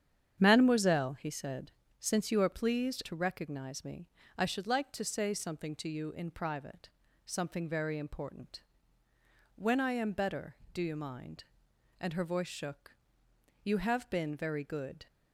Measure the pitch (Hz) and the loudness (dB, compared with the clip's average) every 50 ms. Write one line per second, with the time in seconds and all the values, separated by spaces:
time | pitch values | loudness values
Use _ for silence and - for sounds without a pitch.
0 | _ _ _ _ _ _ _ - 190 196 214 247 254 247 247 220 196 185 165 147 | _ _ _ _ _ _ _ 4 8 10 10 10 10 8 6 6 6 6 6 6
1 | 135 131 143 - - 151 - - - 139 131 131 - - _ _ _ _ _ _ | 4 0 -4 -6 -6 -8 -6 -6 -6 -6 -6 -6 -8 -12 _ _ _ _ _ _
2 | - - 220 214 - - 220 208 190 175 - - 233 233 233 240 247 262 254 - | -2 2 2 2 2 4 4 4 4 4 2 0 0 2 2 2 0 -2 -4 -6
3 | - - 175 160 175 185 - - 165 147 147 135 135 131 139 - - 139 143 - | -8 -8 -4 -2 -2 -2 -2 -4 -8 -6 -6 -6 -6 -8 -10 -8 -10 -10 -10 -10
4 | 175 _ _ _ - - - - 185 180 - 208 185 208 247 269 285 _ - - | -14 _ _ _ -20 -18 -4 -2 -2 -2 -2 -4 -2 0 0 0 0 _ -8 -6
5 | 214 - - - 208 202 208 - - 170 160 - - 151 156 - - 160 156 156 | -4 -4 -2 0 0 0 0 -2 -4 -6 -6 -6 -6 -8 -8 -6 -6 -6 -4 -4
6 | 156 156 - - 170 170 - - 175 160 151 143 139 - - - - - _ _ | -4 -6 -6 -6 -8 -8 -6 -4 -4 -4 -4 -6 -8 -12 -18 -18 -20 -20 _ _
7 | _ _ _ _ _ - - - 175 165 - 180 170 156 160 156 156 156 156 151 | _ _ _ _ _ -6 -4 -4 -4 -2 -2 -6 -4 -2 -2 0 0 0 -2 -2
8 | 147 151 - - 147 131 - - 127 - - - _ _ _ _ _ _ _ _ | -4 -6 -6 -6 -8 -8 -8 -12 -16 -16 -16 -18 _ _ _ _ _ _ _ _
9 | _ _ _ _ _ _ _ _ _ _ _ - 190 220 247 269 269 254 247 240 | _ _ _ _ _ _ _ _ _ _ _ -2 0 2 2 2 2 0 0 0
10 | 220 214 185 - 196 196 175 143 - - - _ - - - - 175 165 156 151 | -2 -2 0 0 -2 -2 -2 -6 -8 -10 -16 _ -20 -10 -4 -4 -2 -2 -2 -4
11 | 151 139 127 - - 156 160 - - _ _ _ _ _ _ _ _ _ _ _ | -6 -6 -8 -10 -12 -12 -14 -14 -18 _ _ _ _ _ _ _ _ _ _ _
12 | - 185 156 185 175 160 175 180 180 - - - 160 143 139 _ _ - - _ | -6 -4 -2 -2 -2 0 0 -2 0 -2 -6 -8 -8 -8 -8 _ _ -20 -20 _
13 | _ _ _ _ _ _ _ _ _ _ _ _ _ 202 208 196 175 226 240 247 | _ _ _ _ _ _ _ _ _ _ _ _ _ 0 0 2 2 2 0 0
14 | 247 _ - 175 160 151 151 139 165 160 151 147 143 - 160 147 135 139 160 151 | 0 _ -2 0 0 0 -2 -2 -2 -2 -2 -2 -4 -4 -4 -4 -4 -6 -8 -14
15 | - _ _ _ _ _ | -20 _ _ _ _ _